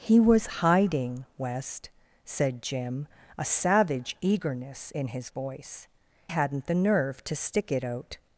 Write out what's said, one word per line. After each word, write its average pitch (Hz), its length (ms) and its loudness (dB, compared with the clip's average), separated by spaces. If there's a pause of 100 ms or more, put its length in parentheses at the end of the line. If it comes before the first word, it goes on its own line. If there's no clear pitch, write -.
"He 226 160 8
was 226 280 6
hiding, 156 760 2 (120)
West," 127 520 -8 (360)
said 131 360 -2
Jim, 127 460 -6 (300)
a 127 80 -4
savage 175 760 0
eagerness 139 720 -2
in 139 160 -2
his 123 200 -8
voice. 135 580 -12 (400)
"Hadn't 143 400 -2
the 170 80 0
nerve 180 500 2
to 151 120 -4
stick - 340 -4
it 135 140 0
out. 123 340 -8 (200)